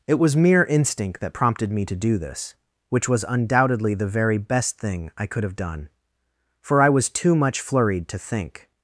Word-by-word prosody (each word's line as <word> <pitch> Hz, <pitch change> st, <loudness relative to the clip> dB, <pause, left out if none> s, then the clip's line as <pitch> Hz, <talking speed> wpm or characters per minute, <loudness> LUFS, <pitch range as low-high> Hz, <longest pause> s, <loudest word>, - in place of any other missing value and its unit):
"It 150 Hz, -, +3 dB
was 155 Hz, -2 st, +3 dB
mere 175 Hz, +2 st, +6 dB
instinct 130 Hz, -11 st, -1 dB
that -, -, -8 dB
prompted 115 Hz, -3 st, 0 dB
me 100 Hz, -2 st, -3 dB
to 95 Hz, -, -7 dB
do 110 Hz, +3 st, 0 dB
this, 80 Hz, -, -9 dB, 0.3 s
which 125 Hz, 0 st, 0 dB
was 120 Hz, -3 st, +1 dB
undoubtedly 125 Hz, -2 st, +1 dB
the 105 Hz, 0 st, -3 dB
very 110 Hz, +1 st, 0 dB
best 120 Hz, +4 st, -2 dB
thing 90 Hz, -7 st, -7 dB
I 100 Hz, -, -4 dB
could 115 Hz, +1 st, -5 dB
have 95 Hz, -2 st, -6 dB
done; 80 Hz, -7 st, -9 dB, 0.7 s
for 140 Hz, -1 st, +3 dB
I 140 Hz, -, +7 dB
was 135 Hz, -5 st, +3 dB
too 175 Hz, -2 st, +2 dB
much 140 Hz, -3 st, +1 dB
flurried 105 Hz, -, 0 dB
to -, -, -8 dB
think. -, -, -8 dB
115 Hz, 195 wpm, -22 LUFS, 100-135 Hz, 0.7 s, I